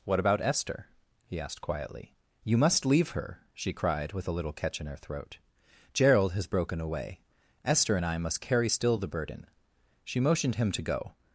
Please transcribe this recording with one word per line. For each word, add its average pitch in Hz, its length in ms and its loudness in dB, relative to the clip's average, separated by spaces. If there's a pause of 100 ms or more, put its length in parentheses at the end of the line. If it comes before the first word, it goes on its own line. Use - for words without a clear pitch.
"What 95 160 2
about 98 220 4
Esther?" - 460 -2 (400)
he 87 120 -6
asked 73 220 -8
quietly. - 540 -6 (280)
"You 113 140 4
must 143 300 4
leave 151 240 4
her," - 420 -6
she - 180 -4
cried, 78 420 0
with 95 140 -4
a 87 40 -2
little 80 220 -2
catch - 280 -4
in 76 60 -6
her 71 80 -8
throat. - 420 -10 (560)
"Gerald 113 400 6
has 101 140 -2
broken 87 320 0
away. 78 420 -6 (440)
Esther 123 320 2
and 87 100 0
I 82 120 0
must 82 220 -2
carry 120 300 2
still 117 300 0
the 95 100 -4
burden." 73 400 -8 (560)
She - 160 -4
motioned 139 360 2
him 110 180 0
to - 80 -4
go 78 320 -4 (200)